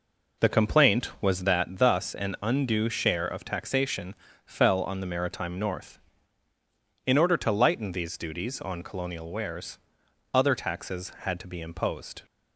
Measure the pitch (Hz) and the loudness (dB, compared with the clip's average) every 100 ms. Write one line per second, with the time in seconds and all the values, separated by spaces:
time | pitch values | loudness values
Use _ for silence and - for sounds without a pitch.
0 | _ _ _ _ 110 - 107 151 135 104 | _ _ _ _ 4 4 4 6 6 4
1 | - - 98 90 92 90 - 92 127 92 | -2 -2 0 2 2 2 0 2 4 4
2 | - - 98 - 107 135 127 110 113 - | -2 -6 -6 -2 0 0 2 0 0 0
3 | 110 87 87 - - 95 - 135 135 - | 0 2 -2 -6 -6 -6 -2 -2 -2 -4
4 | 90 - - - _ - 120 95 - 95 | -8 -12 -20 -20 _ 4 4 4 0 -4
5 | 95 87 87 - 87 90 104 85 - - | -4 -2 -2 -2 -4 -2 -2 -4 -10 -20
6 | _ _ _ _ _ _ _ _ _ _ | _ _ _ _ _ _ _ _ _ _
7 | - 135 170 175 - 104 131 175 101 92 | 0 2 4 2 2 4 4 2 -4 -4
8 | 85 - 82 78 107 135 87 87 80 92 | -6 -6 -6 -4 -6 -6 -6 -6 -6 -6
9 | 90 82 82 98 101 85 - - _ _ | -6 -6 -6 -6 -6 -6 -10 -16 _ _
10 | _ _ _ 127 139 127 98 85 - 92 | _ _ _ 2 4 2 -2 -6 -6 -6
11 | 90 - - 90 95 90 82 - 104 78 | -6 -8 -4 -4 -6 -8 -8 -2 -2 -2
12 | - - - _ _ | -10 -16 -18 _ _